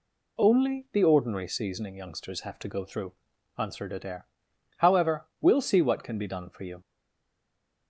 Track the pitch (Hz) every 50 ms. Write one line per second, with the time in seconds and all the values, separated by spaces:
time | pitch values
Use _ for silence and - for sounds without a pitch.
0 | _ _ _ _ _ _ _ - - 208 233 254 262 269 269 269 262 _ - 208
1 | 190 165 156 147 120 120 104 95 92 90 - - 113 98 92 98 107 98 95 95
2 | 95 92 - - - - 95 - - 104 - _ - 104 - 98 95 - - 117
3 | 95 90 _ _ _ _ _ _ _ _ _ - 113 101 - - 107 95 98 95
4 | 95 98 90 90 - _ _ _ _ _ _ _ _ _ _ _ - 180 196 185
5 | 165 160 156 151 - _ _ _ 143 170 240 285 262 - - 185 156 123 117 147
6 | - - 117 104 104 92 92 90 90 87 _ - 98 90 90 87 _ _ _ _
7 | _ _ _ _ _ _ _ _ _ _ _ _ _ _ _ _ _